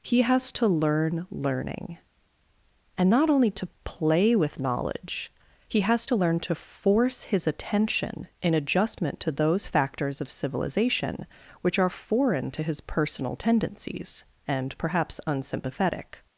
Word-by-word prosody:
He 245 0 +3
has 255 +1 +3
to 235 - +2
learn 160 0 +1
learning 140 +7 -4 1.0
and 180 - +6
not 290 +9 +5
only 260 -6 +5
to 195 -2 -6 0.2
play 170 +9 +3
with 155 -9 +1
knowledge, 130 -2 -4 0.4
he 215 - +2
has 230 +3 +3
to 245 - +2
learn 170 -3 +2
to 170 - -1
force 220 +9 +1
his 190 -6 0
attention 205 +7 -1 0.2
in 170 -2 +3
adjustment 165 +1 0
to 160 - 0
those 155 +6 +1
factors 140 +1 0
of 145 -4 -6
civilization 200 - -1 0.4
which 180 +2 +1
are 185 -1 +4
foreign 225 - 0
to 155 - -4
his 155 -2 -3
personal 150 -5 -2
tendencies 230 0 -2 0.2
and 135 -2 -3
perhaps 165 -1 -1
unsympathetic. 135 -2 -3
170 Hz, 135 wpm, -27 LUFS, 150-220 Hz, 1.0 s, and